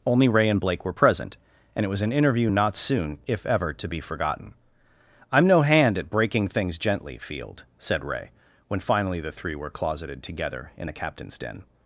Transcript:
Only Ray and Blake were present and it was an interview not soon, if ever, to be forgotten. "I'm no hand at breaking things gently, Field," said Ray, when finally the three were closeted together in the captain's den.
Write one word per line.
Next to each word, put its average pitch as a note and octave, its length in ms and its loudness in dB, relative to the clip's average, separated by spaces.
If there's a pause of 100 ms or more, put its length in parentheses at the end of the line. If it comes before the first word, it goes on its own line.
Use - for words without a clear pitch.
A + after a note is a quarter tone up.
Only B2+ 220 4
Ray A2 220 4
and G#2 100 2
Blake F#2 260 -2
were F#2 80 -4
present G#2 440 2 (440)
and G#2+ 60 0
it - 20 -4
was G2 140 -2
an G#2+ 100 0
interview B2+ 380 2
not G2+ 260 2
soon, D#2+ 500 -2
if A2 220 -4
ever, F2+ 260 0
to - 140 -8
be E2 140 -6
forgotten. D#2 540 -6 (760)
"I'm D3+ 160 6
no F3+ 160 6
hand C#3+ 340 6
at D#2+ 140 -6
breaking G#2+ 380 2
things F#2 280 -2
gently, D2 420 -2
Field," A#1 440 -12 (140)
said - 260 -2
Ray, C2 300 -8 (340)
when G2 140 -4
finally F#2+ 400 0
the D2+ 100 -6
three D#2 240 -8
were D2 160 -8
closeted D2+ 500 -6
together D#2 560 -8
in E2 120 -8
the D2+ 60 -8
captain's C#2+ 440 -10
den. A#1 300 -12 (180)